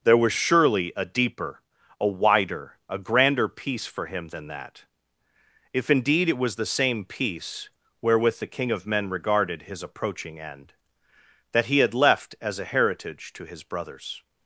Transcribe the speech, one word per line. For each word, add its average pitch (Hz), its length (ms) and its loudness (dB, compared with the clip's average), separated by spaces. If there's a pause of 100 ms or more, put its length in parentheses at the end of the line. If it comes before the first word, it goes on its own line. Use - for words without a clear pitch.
There 117 140 8
was 117 160 4
surely 117 600 2
a 98 100 -4
deeper, 90 560 -4 (380)
a 107 80 0
wider, 95 720 2 (120)
a 95 80 -6
grander 123 500 2
peace - 380 -8
for 87 220 -8
him 85 220 -8
than 78 180 -12
that, 73 380 -14 (880)
if 127 160 -2
indeed 147 380 4
it 147 100 0
was 123 180 -2
the 113 100 -2
same 120 400 -2
peace - 640 -8 (320)
wherewith 113 380 2
the 104 80 -6
king 123 240 -4
of 95 160 -4
men 104 220 -2
regarded 92 540 0
his 90 200 -10
approaching 85 560 -8
end, 71 340 -14 (760)
that 117 160 4
he 139 120 2
had 117 140 4
left 127 480 4
as 104 160 -4
a 95 80 -6
heritage 98 680 -2
to - 120 -12
his 80 180 -14
brothers. 80 600 -10 (220)